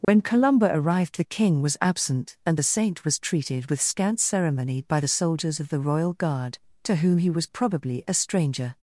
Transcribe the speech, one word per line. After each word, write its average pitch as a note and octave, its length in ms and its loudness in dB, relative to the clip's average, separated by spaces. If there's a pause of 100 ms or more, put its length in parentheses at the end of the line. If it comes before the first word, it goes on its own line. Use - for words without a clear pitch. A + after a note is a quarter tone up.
When G#3 200 6
Columba A#3+ 520 4
arrived E3 460 0
the F3 40 0
King F3 380 2
was C#3+ 180 0
absent, D3 640 0
and E3 140 2
the D3+ 80 0
Saint G#3 400 -2
was D3 160 -2
treated C3+ 500 -4
with C#3+ 120 -2
scant G#3 400 -2
ceremony C3+ 680 -2
by D3+ 140 2
the C#3+ 100 0
soldiers E3 500 -2
of D3 120 -8
the D3 100 -2
royal D3+ 320 0
guard, C3+ 460 -4 (260)
to G#3 120 0
whom F3 220 4
he F3 120 2
was E3 160 -2
probably C#3+ 600 -4
a F#3+ 80 -4
stranger. C3+ 640 -2 (180)